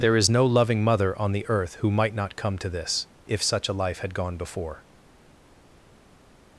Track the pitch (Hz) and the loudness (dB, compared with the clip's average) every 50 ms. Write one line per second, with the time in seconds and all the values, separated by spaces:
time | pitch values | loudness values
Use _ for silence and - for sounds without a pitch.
0 | 117 113 113 113 104 - 117 123 131 127 120 120 120 110 117 107 107 117 117 101 | 4 4 4 6 4 6 6 4 4 6 6 4 4 4 2 2 4 2 4 4
1 | 98 92 - - 107 101 98 101 - - 113 101 92 85 - - - 104 101 107 | 2 0 0 -2 -2 -2 -2 -2 -2 -2 -2 -2 -2 -4 -6 -2 0 2 2 2
2 | 110 110 104 104 101 95 - - - 104 98 92 - 95 85 85 80 - - - | 2 0 0 -4 -6 -6 -6 -4 -4 -4 -4 -4 -6 -6 -6 -6 -4 -4 -4 -6
3 | - - - - - - 113 101 - - 117 101 - - 98 95 95 92 90 - | -6 -8 -18 -20 -6 -4 -4 -2 0 -2 -2 -2 -2 -4 -4 -2 -2 -4 -4 -4
4 | - 95 90 - 90 90 87 85 90 - - 95 85 78 - - - - - - | -8 -8 -4 -4 -4 -4 -4 -6 -8 -8 -8 -8 -8 -8 -10 -14 -18 -20 -20 -20
5 | - - - - - - - _ _ - - - - - - - - - - - | -20 -20 -20 -20 -20 -20 -20 _ _ -20 -20 -20 -20 -20 -20 -20 -20 -20 -20 -20
6 | _ - - - - - - - - - _ | _ -20 -20 -20 -20 -20 -20 -20 -20 -20 _